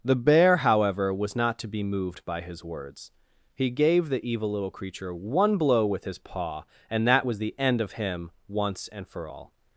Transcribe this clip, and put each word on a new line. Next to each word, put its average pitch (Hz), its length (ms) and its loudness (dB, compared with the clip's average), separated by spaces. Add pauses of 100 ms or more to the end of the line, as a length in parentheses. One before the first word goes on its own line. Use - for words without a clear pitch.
The 127 120 4
bear, 156 420 6
however, 104 560 2
was 101 220 -4
not 117 240 0
to - 80 -8
be 104 160 -4
moved 98 420 -4
by 85 160 -4
his 87 220 -10
words. 73 480 -12 (420)
He 131 160 -2
gave 156 400 2
the 127 160 -2
evil 110 260 -2
little 101 200 -2
creature 92 420 -8
one 151 440 0
blow 127 280 4
with 101 200 -2
his 95 120 -6
paw 80 460 -8 (260)
and 113 180 0
that 127 200 4
was 113 120 -2
the 107 200 -4
end 127 240 2
of 101 120 -4
him 90 380 -6 (160)
once 101 400 -4
and 101 200 -12
for 82 200 -10
all. 71 280 -14 (220)